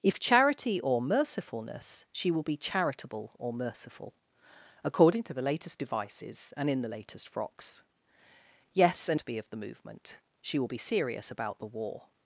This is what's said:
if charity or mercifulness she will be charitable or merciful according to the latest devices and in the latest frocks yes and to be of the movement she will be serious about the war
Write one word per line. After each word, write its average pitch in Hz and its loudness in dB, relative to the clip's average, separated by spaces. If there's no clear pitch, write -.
if 196 4
charity 254 4
or 127 2
mercifulness 120 -2
she - 0
will 160 0
be 151 -2
charitable 135 -4
or 120 -4
merciful 120 -6
according 175 8
to - -10
the 127 -4
latest 147 -2
devices 110 -6
and 143 0
in 131 0
the 117 -4
latest 110 -8
frocks - 0
yes 175 4
and 151 0
to 151 -4
be 120 -6
of 107 -8
the 113 -10
movement 110 -12
she - -2
will 127 0
be 123 -8
serious 120 0
about 110 -6
the 110 -8
war 110 -6